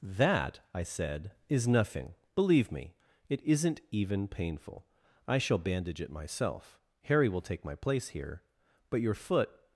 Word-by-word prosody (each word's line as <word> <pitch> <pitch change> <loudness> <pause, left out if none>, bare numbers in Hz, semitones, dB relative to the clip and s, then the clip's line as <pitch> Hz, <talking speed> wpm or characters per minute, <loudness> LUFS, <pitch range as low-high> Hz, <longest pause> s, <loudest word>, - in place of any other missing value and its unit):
"That," 95 -1 +2
I - - -3
said, 75 +7 -5
"is 130 -5 +2
nothing. 115 -7 +2 0.2
Believe 175 - +5
me, 70 -5 -9 0.3
it 140 - -1
isn't 155 +1 +3
even 100 -1 -1
painful. 85 -6 -7 0.4
I 130 - +3
shall 135 0 +3
bandage 90 -2 -3
it - - -6
myself; 75 0 -5 0.2
Harry 145 -3 +5
will 90 -2 -3
take - - -7
my 70 - -7
place 135 - -1
here. - - -9 0.5
But 120 - +1
your 110 -2 +2
foot?" - - +1
105 Hz, 155 wpm, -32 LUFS, 90-135 Hz, 0.5 s, Believe